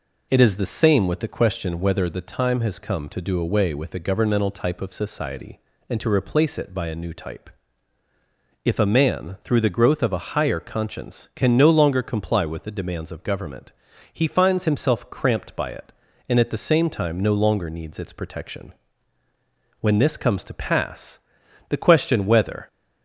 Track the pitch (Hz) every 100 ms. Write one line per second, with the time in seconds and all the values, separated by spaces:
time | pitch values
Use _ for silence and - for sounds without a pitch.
0 | _ _ _ 131 120 95 95 - 160 143
1 | 92 87 110 - 113 - 92 85 98 95
2 | 90 90 - - 127 123 113 - - 87
3 | 73 - 87 90 85 104 92 73 80 92
4 | 85 95 110 104 101 - 92 90 95 -
5 | 104 - 71 67 - - _ _ _ 117
6 | 113 101 - 151 160 - - 90 85 80
7 | 85 82 - 57 - - _ _ _ _
8 | _ _ _ _ _ _ - 110 101 113
9 | 139 76 69 95 - 120 107 90 120 151
10 | 107 90 - 151 151 85 - 113 107 -
11 | - - - - 127 120 151 156 147 131
12 | 120 113 - 107 82 80 - 104 87 85
13 | 80 82 - 98 87 64 - _ _ -
14 | - - 160 - 185 185 165 147 - 120
15 | - - 135 110 - - 67 57 - _
16 | _ _ - 120 117 113 - 160 165 -
17 | 87 85 104 104 107 107 82 82 80 78
18 | 87 - 87 78 73 - - - _ _
19 | _ _ _ _ _ _ _ _ 107 104
20 | 143 - 127 98 - - - 156 73 -
21 | - - _ _ _ _ _ 139 - 160
22 | - 113 98 113 - - - _ _ _